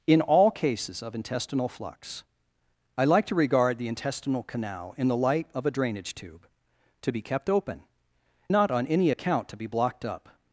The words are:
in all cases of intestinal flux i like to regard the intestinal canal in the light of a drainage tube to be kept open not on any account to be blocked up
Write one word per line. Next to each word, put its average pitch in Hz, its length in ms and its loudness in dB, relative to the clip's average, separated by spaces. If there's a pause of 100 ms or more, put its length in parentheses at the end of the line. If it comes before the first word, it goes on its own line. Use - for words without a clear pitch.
in 156 140 8
all 185 300 6
cases 123 500 -4
of 117 140 -10
intestinal 127 540 -4
flux - 540 -12 (760)
i 131 80 2
like 170 220 4
to 202 80 -4
regard 127 420 2
the 120 100 -6
intestinal 131 560 -4
canal 98 540 -8
in 131 100 2
the 123 100 2
light 135 360 0
of 131 120 -6
a 147 60 2
drainage 120 420 -4
tube 85 320 -16 (560)
to 135 100 -2
be 117 100 -4
kept - 280 -4
open 190 340 -2 (680)
not 202 180 4
on 123 160 0
any 165 240 4
account 135 400 0
to - 80 -14
be 110 100 -8
blocked 117 380 0
up 101 240 -8 (240)